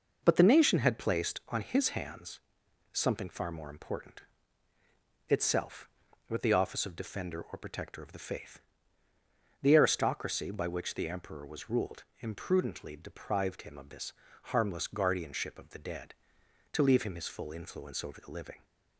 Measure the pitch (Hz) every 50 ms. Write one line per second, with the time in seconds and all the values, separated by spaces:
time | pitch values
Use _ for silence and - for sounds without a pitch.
0 | _ _ _ _ _ 175 160 - 175 196 269 330 302 - - 139 113 135 110 -
1 | - 110 92 85 85 - - - _ - 123 113 104 - - 269 269 - - 92
2 | 71 76 78 92 - - - - _ _ _ _ _ _ _ _ _ _ - -
3 | - 135 110 - 104 87 - - 95 85 82 80 76 73 73 73 - - 101 76
4 | - - _ - - _ _ _ _ _ _ _ _ _ _ _ _ _ _ _
5 | _ _ _ _ _ _ 143 135 - - - 107 - - - - - _ _ _
6 | _ _ _ _ _ _ 113 - - 113 104 92 95 - - - - 101 87 87
7 | 95 - - 101 90 90 82 82 - - - - - 101 - - 82 - - 80
8 | 76 - - 90 - - - - - - - - _ _ _ _ _ _ _ _
9 | _ _ _ _ _ _ _ _ _ _ _ _ - 139 151 156 135 - - -
10 | 113 113 - - - - - - - 85 104 95 87 87 87 90 87 - - -
11 | 90 80 87 90 - - 82 73 71 71 76 - - - 110 120 87 - - -
12 | - _ _ _ - 113 104 - - - 185 185 147 113 85 - - 80 76 76
13 | - 85 - - - - 107 98 98 95 90 - - 80 71 71 69 71 71 -
14 | - - - _ _ - - - _ - - 120 110 104 87 85 - - - 104
15 | 98 90 95 92 82 73 71 - - - - - - - - 76 73 87 82 73
16 | 67 - - _ _ _ _ _ _ _ _ _ _ _ - - 143 135 131 123
17 | - 107 85 80 - - - - 80 76 78 85 78 - - 71 71 71 71 -
18 | - 73 71 - - - 76 85 80 - - - _ _ _ _ _ _ _